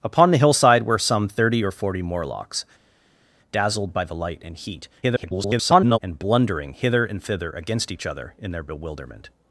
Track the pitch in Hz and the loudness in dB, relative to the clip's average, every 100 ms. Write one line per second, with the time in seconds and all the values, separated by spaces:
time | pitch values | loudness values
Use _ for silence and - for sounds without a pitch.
0 | 117 - 175 156 147 143 127 120 113 113 | 0 4 6 8 6 6 6 6 4 0
1 | - 110 101 - 117 117 101 - 98 92 | 0 0 0 2 2 2 -2 -4 -6 -4
2 | 87 87 76 50 52 - - _ _ _ | -4 -4 -6 -8 -8 -10 -10 _ _ _
3 | _ _ _ _ _ 104 104 107 98 87 | _ _ _ _ _ -2 0 -2 -4 -4
4 | 90 82 85 78 85 87 - 78 - _ | -4 -6 -6 -8 -14 -12 -12 -12 -16 _
5 | 127 120 - 92 101 117 - 180 123 113 | -2 -2 -4 -4 -2 -2 4 4 6 2
6 | 92 78 95 120 117 80 71 - 127 120 | 0 -6 2 2 2 0 -6 -4 0 0
7 | 110 101 - 98 85 85 82 113 - 90 | 0 -6 -6 -4 -4 -8 -4 -4 -4 -8
8 | 87 71 60 _ 98 85 76 76 80 73 | -8 -8 -12 _ -10 -8 -10 -10 -10 -10
9 | 64 53 - _ _ | -14 -18 -20 _ _